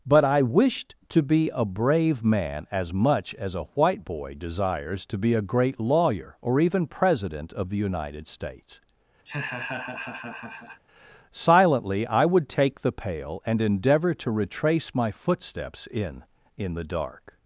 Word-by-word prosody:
But 150 Hz, 0 st, +7 dB
I 140 Hz, +1 st, +4 dB
wished 200 Hz, -, +2 dB
to 165 Hz, -, +4 dB
be 155 Hz, +2 st, +3 dB
a 120 Hz, -, 0 dB
brave 130 Hz, -, +1 dB
man 90 Hz, -9 st, 0 dB
as 95 Hz, -4 st, -3 dB
much 115 Hz, +10 st, +1 dB
as 95 Hz, -4 st, -7 dB
a -, -, -5 dB
white -, -, +3 dB
boy 70 Hz, -, -9 dB
desires 90 Hz, +3 st, -4 dB
to 115 Hz, -, -6 dB
be 115 Hz, +4 st, +2 dB
a 110 Hz, -2 st, +1 dB
great 125 Hz, +7 st, 0 dB
lawyer 155 Hz, +9 st, +1 dB
or 125 Hz, +3 st, +1 dB
even 175 Hz, +1 st, +2 dB
President 100 Hz, -, -1 dB
of 95 Hz, -3 st, -5 dB
the 105 Hz, -, -4 dB
United 80 Hz, -7 st, -5 dB
States. -, -, -11 dB, 2.5 s
Silently 130 Hz, -, +5 dB
I -, -, +4 dB
would 175 Hz, -3 st, +4 dB
take 140 Hz, +1 st, 0 dB
the -, -, 0 dB
pail -, -, -8 dB
and 110 Hz, 0 st, 0 dB
endeavor 135 Hz, -, +3 dB
to 125 Hz, -, -5 dB
retrace 150 Hz, +10 st, -1 dB
my 120 Hz, -4 st, +1 dB
footsteps 180 Hz, -, -5 dB
in 80 Hz, -, -6 dB, 0.3 s
in 90 Hz, -4 st, -5 dB
the 85 Hz, -1 st, -6 dB
dark. 75 Hz, -, -7 dB
115 Hz, 150 wpm, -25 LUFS, 95-150 Hz, 2.5 s, But